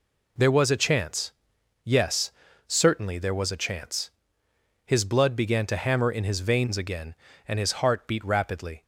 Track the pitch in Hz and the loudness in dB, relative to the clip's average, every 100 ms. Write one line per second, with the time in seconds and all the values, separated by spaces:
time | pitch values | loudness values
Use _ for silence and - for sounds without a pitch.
0 | _ _ _ - 131 139 135 135 - 147 | _ _ _ 2 4 6 4 2 2 2
1 | 78 - - _ _ _ _ _ - 127 | 0 -6 -8 _ _ _ _ _ 2 2
2 | 90 - - _ _ _ _ - 165 - | 2 -2 -4 _ _ _ _ 2 2 2
3 | 101 87 95 95 95 95 - 90 - - | -4 -4 -2 -2 -4 -4 -6 -6 -8 -8
4 | - _ _ _ _ _ _ _ - 127 | -8 _ _ _ _ _ _ _ 0 0
5 | 98 117 135 120 110 113 107 101 131 127 | 2 2 2 2 0 0 0 -2 0 0
6 | 120 110 98 95 92 123 120 98 92 87 | 0 0 -4 -2 0 0 0 -4 -6 -8
7 | 80 - - - - 107 101 - 131 117 | -10 -16 -20 -20 -6 -2 -2 0 0 0
8 | - 110 98 104 98 92 85 80 | -4 -6 0 0 0 -6 -8 -12